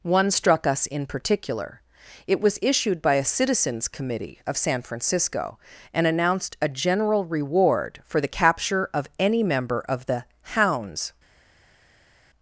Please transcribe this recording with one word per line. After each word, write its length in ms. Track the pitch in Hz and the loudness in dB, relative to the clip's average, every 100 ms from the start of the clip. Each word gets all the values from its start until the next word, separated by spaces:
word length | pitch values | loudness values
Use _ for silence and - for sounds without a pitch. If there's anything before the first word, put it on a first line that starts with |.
One 300 | 170 185 196 | 4 4 4
struck 340 | - 190 160 | 2 4 4
us 220 | 147 135 - | 2 0 -4
in 180 | 147 | -6
particular. 760 | 139 135 - 208 - 110 - - _ _ - - | -6 -6 0 -2 0 -6 -6 -12 _ _ -20 -16
It 160 | - 190 | -2 2
was 180 | 208 - | 2 2
issued 400 | 240 269 214 170 | 0 2 0 0
by 140 | 151 | 2
a 100 | 139 | 2
citizens' 640 | 139 - 262 254 143 117 - | 0 0 0 2 0 -4 -8
committee 520 | - 131 110 85 - - | -6 -6 -6 -8 -8 -6
of 100 | - | -4
San 240 | - 127 | -2 -4
Francisco, 800 | - 117 - 180 - 117 57 - - - - | -4 -6 -2 -2 -2 -4 -6 -10 -20 -20 -6
and 140 | 160 165 | 0 0
announced 500 | 165 175 185 - - | 2 0 0 -4 -4
a 100 | 151 | -4
general 540 | 131 180 190 214 214 | 0 0 0 2 0
reward 760 | 170 165 143 175 180 110 64 - | 0 -2 0 4 4 4 -2 -10
for 160 | _ 160 | _ -2
the 80 | - | -2
capture 640 | - 165 165 - 190 190 | 4 4 4 -2 -2 -2
of 160 | 147 143 - | -4 -4 -2
any 240 | 196 233 | 0 2
member 380 | 208 135 123 120 | 2 0 0 -4
of 280 | - 131 - | -2 -4 -2
the 180 | 123 - _ - | -4 -6 _ -6
"Hounds." 600 | 226 202 135 101 78 - _ _ _ _ _ _ _ _ _ _ _ _ _ | 0 2 2 -4 -8 -10 _ _ _ _ _ _ _ _ _ _ _ _ _